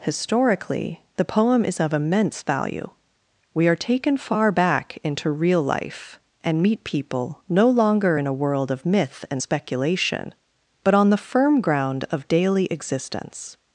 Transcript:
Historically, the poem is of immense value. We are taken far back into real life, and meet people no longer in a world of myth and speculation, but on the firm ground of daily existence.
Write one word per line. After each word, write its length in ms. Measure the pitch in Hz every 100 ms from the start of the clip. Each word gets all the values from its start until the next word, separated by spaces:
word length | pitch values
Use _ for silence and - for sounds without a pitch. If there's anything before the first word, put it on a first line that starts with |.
Historically, 1000 | - 147 - 226 262 185 - 127 107 - _ -
the 60 |
poem 400 | 180 214 226 254
is 160 | 190 -
of 140 | 160
immense 480 | 151 151 196 196 -
value. 480 | - 139 50 - - _ _ _ _ _ _
We 140 | 160 170
are 80 |
taken 420 | 165 - 254 294 277
far 340 | - 214 220
back 460 | 175 180 139 - -
into 260 | 156 143 160
real 320 | 147 170 180
life, 580 | 139 - - - - - _ _
and 160 | 170 160
meet 240 | 190 220
people 560 | - 151 135 127 123 147 -
no 220 | 175 240
longer 480 | 247 214 214 196 151
in 100 | 139
a 60 |
world 400 | 135 143 139 135
of 140 | 131 170
myth 400 | 202 135 - -
and 140 | 131
speculation, 920 | - 147 - 127 139 180 - - - - _ _ _ _
but 100 | 196
on 140 | 202 202
the 80 | 208
firm 460 | - 254 285 294
ground 420 | 175 143 135 131 135
of 180 | 147 -
daily 380 | 165 190 196 185
existence. 840 | 160 - 135 - 95 - - - - _